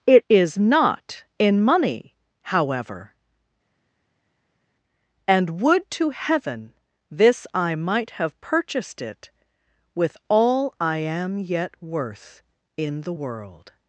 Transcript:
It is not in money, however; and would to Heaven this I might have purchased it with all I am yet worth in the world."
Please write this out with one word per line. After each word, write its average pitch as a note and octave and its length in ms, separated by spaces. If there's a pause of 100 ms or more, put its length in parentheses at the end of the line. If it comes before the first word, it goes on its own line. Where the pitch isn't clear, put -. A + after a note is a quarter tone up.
It C4 220
is F#3 280
not A3 640 (140)
in G3+ 240
money, A3+ 540 (260)
however; B2+ 720 (2000)
and F#3 360
would E4+ 300
to D#4 180
Heaven C#3 640 (360)
this G#3+ 440
I E3+ 220
might F#3+ 360
have - 280
purchased - 600
it - 280 (640)
with E3+ 240 (100)
all B3 520
I D#3+ 180
am F3 400
yet F3+ 340 (100)
worth D3+ 600 (340)
in D3+ 260
the F3 120
world." A2+ 640 (160)